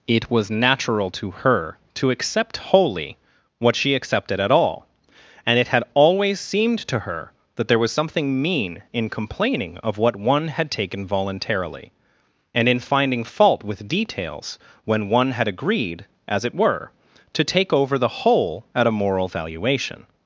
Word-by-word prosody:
It 115 +1 +1
was 110 -3 +1
natural 115 -4 +2
to 85 - -7
her - - 0 0.2
to 130 - +1
accept 220 - -1
wholly 190 -6 +2 0.4
what 120 -1 +4
she 140 +3 +2
accepted 130 - -1
at - - +1
all, - - +3 0.6
and 120 +1 +5
it 125 - +3
had 120 -2 +2
always 190 +7 +5
seemed 220 +5 0
to 125 - -3
her - - -8 0.2
that - - -3
there 115 - +5
was 115 0 +1
something 145 0 -1
mean 140 - -2
in 115 -2 -2
complaining 195 - -3
of 110 -2 -4
what 115 +1 +2
one 140 +10 +1
had 160 -1 -3
taken 95 +1 -4
voluntarily, 95 -1 -4 0.6
and 120 +1 +3
in 125 0 +4
finding 130 -2 0
fault 200 - +4
with 105 0 -9
details 165 - -4 0.3
when 110 -2 -1
one 125 +4 +3
had 120 -3 -1
agreed, 90 -1 -2 0.2
as - - -1
it - - -3
were, - - 0 0.4
to 160 - +2
take 185 +5 +1
over 140 0 +3
the 120 -3 -2
whole 235 0 +2
at 120 -1 +3
a - - +4
moral 95 -3 -1
valuation. 85 +11 -3
120 Hz, 165 wpm, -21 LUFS, 105-150 Hz, 0.6 s, and